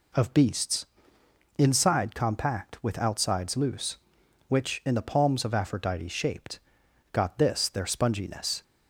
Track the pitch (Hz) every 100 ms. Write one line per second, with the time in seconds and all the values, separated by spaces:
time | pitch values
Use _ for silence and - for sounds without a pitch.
0 | _ - 120 - 123 - - - - _
1 | _ _ _ _ _ - 139 127 190 160
2 | 101 - 113 107 147 113 - - 113 -
3 | 113 104 - 95 92 127 139 101 - -
4 | _ _ _ _ _ 131 131 - 135 117
5 | - 147 143 131 113 110 95 101 95 87
6 | 87 - 151 - - - _ _ _ _
7 | _ - 92 - 147 - - - 87 -
8 | 120 101 95 - - - _ _